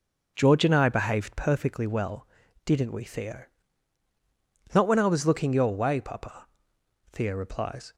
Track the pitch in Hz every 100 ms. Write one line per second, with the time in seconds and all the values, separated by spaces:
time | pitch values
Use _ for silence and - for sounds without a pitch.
0 | _ _ _ - 135 151 170 151 131 113
1 | 104 107 - - - 143 - - 113 110
2 | 95 104 _ _ _ _ - 143 120 104
3 | 113 - 104 120 - _ _ _ _ _
4 | _ _ _ _ _ _ - 190 196 226
5 | 202 160 147 156 143 131 123 98 123 139
6 | - - - - - _ _ _ _ _
7 | _ - 110 95 95 - 113 127 -